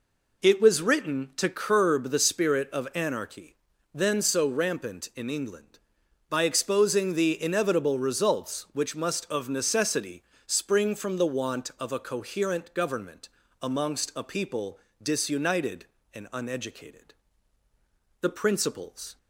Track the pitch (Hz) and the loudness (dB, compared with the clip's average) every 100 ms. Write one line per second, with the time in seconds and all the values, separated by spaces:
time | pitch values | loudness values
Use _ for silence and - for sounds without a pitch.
0 | _ _ _ _ 190 196 220 156 180 302 | _ _ _ _ 4 8 6 6 2 2
1 | 185 135 135 - 175 - - 214 185 143 | 2 -4 -4 -2 -4 -2 2 4 4 2
2 | 127 143 - - 160 139 139 143 131 170 | 0 0 0 2 2 2 0 -6 -4 -4
3 | 160 120 98 - 82 _ _ _ _ 143 | -4 -4 -8 -12 -20 _ _ _ _ -2
4 | 196 208 196 180 147 127 175 165 120 90 | 0 2 2 2 2 2 0 -2 -6 -10
5 | - - 120 151 127 82 73 _ _ _ | -14 -8 -6 -4 -6 -10 -20 _ _ _
6 | _ _ _ 156 165 - - 196 208 196 | _ _ _ 0 2 0 2 4 4 4
7 | 190 165 165 156 160 190 202 175 147 135 | 2 2 2 2 0 2 2 2 2 0
8 | 131 123 202 120 - - - 139 147 151 | 0 2 2 2 -4 -12 -8 -4 -2 -2
9 | 165 160 - 147 127 135 127 220 208 135 | -2 -2 -4 -6 -2 -4 0 0 0 -2
10 | 95 87 _ _ - - - 202 208 208 | -6 -16 _ _ -4 -4 2 2 2 -2
11 | 202 185 170 131 131 127 127 - 127 131 | -4 0 2 2 -2 -4 -6 -10 -6 -6
12 | - 123 110 196 196 175 170 - 170 123 | -4 -8 -6 -2 0 -2 -4 -4 -2 -4
13 | 92 78 - _ _ _ 131 131 147 147 | -8 -16 -20 _ _ _ -2 0 -2 -2
14 | - - - 196 190 117 98 90 _ _ | -6 -6 -6 -6 -4 -4 -6 -10 _ _
15 | 110 151 - 143 156 185 131 92 - _ | -2 -2 0 0 2 0 -2 -8 -18 _
16 | _ 110 104 127 120 127 117 - 80 - | _ -16 -10 -8 -6 -6 -8 -14 -20 -20
17 | _ _ _ _ _ _ _ _ _ _ | _ _ _ _ _ _ _ _ _ _
18 | _ _ 175 175 208 202 151 101 87 - | _ _ -4 0 0 2 -2 -4 -14 -14
19 | - - | -16 -16